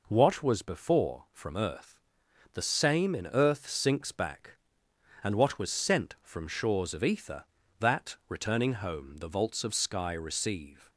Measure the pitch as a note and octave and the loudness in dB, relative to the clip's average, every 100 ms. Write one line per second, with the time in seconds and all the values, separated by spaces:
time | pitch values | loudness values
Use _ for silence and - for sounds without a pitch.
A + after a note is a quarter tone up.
0 | - G#2+ D3 - C#3 G#2+ - F2+ - E3 | 2 6 6 6 0 0 -2 -10 2 2
1 | D#2+ B1+ - - - E2+ G#2 C2 - _ | 2 -6 -16 -12 -8 -2 -2 -4 -16 _
2 | _ _ _ _ - - - - D3 D#3 | _ _ _ _ -12 -6 -2 2 2 2
3 | G3 C#3+ E2+ B2+ D3 C#3+ - - C#3 C#3 | 0 -2 0 4 4 2 -4 0 0 0
4 | - - E2+ - - - _ _ _ _ | -4 -4 -6 -6 -20 -20 _ _ _ _
5 | _ - G2+ G2+ C3+ - F#2+ - - F3 | _ -6 -2 2 2 2 -4 -2 0 0
6 | F#2 - - F2 D#2+ - A#2 G2 F2 E2 | 0 -14 -12 -10 -6 -2 0 0 0 -2
7 | C3 G#3 - C#2+ - _ _ _ A#2 C#3 | -2 -2 -6 -12 -12 _ _ _ 2 2
8 | - - _ F2+ - A2+ B2+ A#2 F#2+ D#2 | -4 -18 _ -6 -2 0 0 -2 -4 -6
9 | C2+ D2+ E2 F#2+ A2 - A2+ - - G2 | -10 -12 -6 -2 -2 -2 -4 -2 -2 -2
10 | F2 E2+ D#2+ - A2 F#2 C#2+ C#2 - | -4 -4 -6 -4 -4 -4 -10 -20 -20